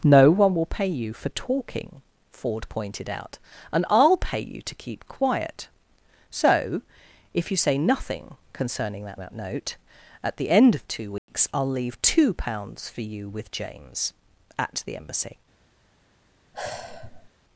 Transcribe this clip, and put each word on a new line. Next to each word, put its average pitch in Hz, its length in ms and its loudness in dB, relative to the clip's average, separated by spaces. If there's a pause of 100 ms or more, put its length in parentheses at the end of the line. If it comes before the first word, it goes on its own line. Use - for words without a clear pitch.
"No 143 280 10
one 190 240 4
will 165 100 0
pay - 220 -2
you 120 260 -4
for - 160 -6
talking," - 720 -6 (300)
Ford 113 380 -6
pointed 104 380 -8
out, - 300 -10 (340)
"and 180 160 2
I'll 294 300 6
pay - 220 -2
you 110 240 -8
to - 100 -12
keep - 340 -12
quiet. - 640 -4 (600)
So, 147 500 2 (540)
if - 160 -2
you 190 60 0
say 139 200 0
nothing 151 580 -2 (160)
concerning 104 540 -6
that 98 160 -12
that 92 180 -14
note, 107 400 -8 (480)
at - 140 -6
the - 140 -4
end 208 260 8
of - 100 -12
two 104 240 -10
weeks, - 420 -6
I'll 139 160 -2
leave 127 320 -6
two 285 320 4
pounds 107 560 -8
for - 120 -10
you 107 280 -8
with 107 220 -10
James, - 600 -8 (440)
at - 300 -6
the - 100 -8
Embassy." - 440 -10 (2250)